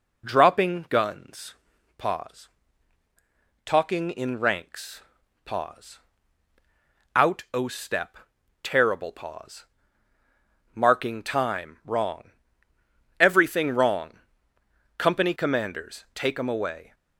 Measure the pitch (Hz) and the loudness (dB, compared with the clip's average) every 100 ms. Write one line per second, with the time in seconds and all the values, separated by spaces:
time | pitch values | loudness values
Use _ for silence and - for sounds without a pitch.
0 | _ _ - 131 160 185 185 175 160 117 | _ _ 0 6 6 6 -2 -4 0 0
1 | 107 95 - - - _ _ _ _ _ | 0 -6 -20 -20 -20 _ _ _ _ _
2 | 110 85 - - - _ _ _ _ _ | -6 -4 -8 -20 -20 _ _ _ _ _
3 | _ _ _ _ _ _ - 156 160 175 | _ _ _ _ _ _ 0 0 2 -4
4 | 170 - 127 120 117 90 - - - - | -4 -6 -6 0 0 0 -8 -18 -18 -20
5 | _ _ _ _ - 101 78 - - - | _ _ _ _ -8 -8 -8 -14 -20 -20
6 | _ _ _ _ _ _ _ _ _ _ | _ _ _ _ _ _ _ _ _ _
7 | _ - 156 190 - 127 127 - - 92 | _ 2 2 0 -8 -6 -6 -8 -6 -6
8 | 82 - _ _ _ _ - 135 117 92 | -6 -16 _ _ _ _ -2 2 2 0
9 | 85 - 82 78 - - _ _ _ _ | -8 -12 -14 -14 -20 -20 _ _ _ _
10 | _ _ _ _ _ _ _ 110 120 123 | _ _ _ _ _ _ _ 2 4 4
11 | 120 113 101 139 127 95 80 80 107 113 | -2 -8 -4 -2 -2 -4 -10 -20 -6 -4
12 | 101 80 - _ _ _ _ _ _ _ | -2 -6 -16 _ _ _ _ _ _ _
13 | _ _ 180 185 165 175 151 123 127 95 | _ _ 6 6 2 0 0 2 2 2
14 | 82 _ _ _ _ _ _ _ _ - | -6 _ _ _ _ _ _ _ _ -2
15 | 170 175 180 170 151 131 104 82 - - | -2 0 -2 -2 -2 -2 -4 -10 -14 -20
16 | _ - 135 135 127 113 95 80 92 _ | _ -6 -4 -4 -6 -4 -4 -8 -18 _
17 | _ | _